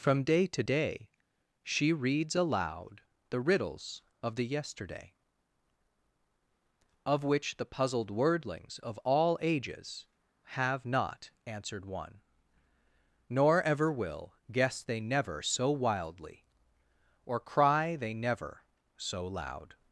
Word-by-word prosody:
From 135 -1 +4
day 165 +7 +5
to 185 - -2
day 130 -5 0 0.5
she 150 +2 +2
reads 155 +1 +1
aloud 100 - -1 0.3
the 125 - -1
riddles 185 +9 0 0.2
of 115 -1 -4
the 125 - 0
yesterday, 145 +2 -7 1.9
of 145 +1 +2
which 145 0 +1
the - - -4
puzzled 125 -5 -1
wordlings 155 +10 -1
of 115 -2 -9
all 160 +6 +4
ages 150 - -3 0.5
have 130 0 0
not 130 +1 -2
answered 105 -3 -8
one, 95 +2 -10 1.1
nor 145 +7 +6
ever 155 +1 +3
will, 125 - -6 0.2
guess 130 +1 +2
they 115 -3 -3
never 135 +6 -1
so 130 +3 +2
wildly 95 - -3 0.8
or - - -2
cry 150 +3 +4
they 110 -6 -5
never 120 +1 -4 0.3
so 90 0 -4
loud. 90 -9 -8
130 Hz, 115 wpm, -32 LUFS, 110-150 Hz, 1.9 s, nor